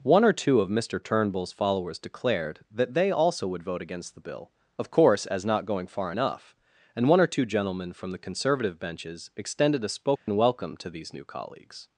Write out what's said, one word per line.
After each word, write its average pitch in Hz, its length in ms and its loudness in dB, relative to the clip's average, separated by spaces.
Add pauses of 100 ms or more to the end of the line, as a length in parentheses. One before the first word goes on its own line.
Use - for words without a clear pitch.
One 175 220 6
or 208 80 6
two 131 280 4
of 90 80 0
Mister 107 280 -2
Turnbull's 95 540 0
followers 95 480 -2
declared 87 600 -4 (120)
that 123 220 -2
they 190 160 2
also 165 360 0
would 90 140 -4
vote 90 220 -6
against 87 320 -10
the 82 60 -20
bill, - 280 -12 (300)
of 120 100 -6
course, 127 380 6
as 98 180 -4
not 107 220 0
going 95 180 -2
far 92 260 -6
enough; 104 460 -4 (400)
and 120 140 2
one 175 100 8
or 175 80 6
two 135 180 -2
gentlemen 95 480 -4
from 92 200 -10
the 92 120 -12
Conservative 101 540 -2
benches 85 580 -10
extended 147 460 0
a 101 60 -4
spoken - 480 -2
welcome 107 400 2
to 92 140 -12
these 80 220 -14
new 71 120 -12
colleagues. - 640 -16 (100)